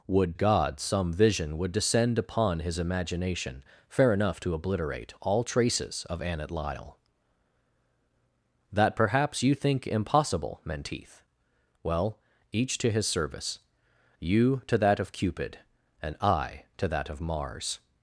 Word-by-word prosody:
Would 95 -4 +2
God 105 +4 +2
some 95 -5 0
vision 90 -7 +3
would 90 0 -2
descend 115 +2 +3
upon 110 -6 +1
his 85 0 -4
imagination 90 -5 -3 0.2
fair 135 -2 +5
enough 100 -3 0
to 90 - -2
obliterate 80 -2 -4
all 120 - +2
traces 120 -3 +1
of 85 -1 -6
Annot 85 -3 -5
Lyle! 75 -6 -7 1.7
That 105 +2 +4
perhaps 135 +7 +2
you 135 +3 +5
think 140 -2 0
impossible, 130 +8 +1
Menteith? 75 -2 -9 0.6
Well, 100 +6 -1 0.3
each 120 +3 0
to 120 - +3
his 110 -3 +1
service; - - -2 0.6
you 120 - +3
to 115 - +3
that 100 -1 +5
of - - -4
Cupid, - - -4 0.4
and - - -6
I - - +1
to - - 0
that - - -3
of 75 - -10
Mars." 80 -5 -4
95 Hz, 135 wpm, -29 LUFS, 85-115 Hz, 1.7 s, fair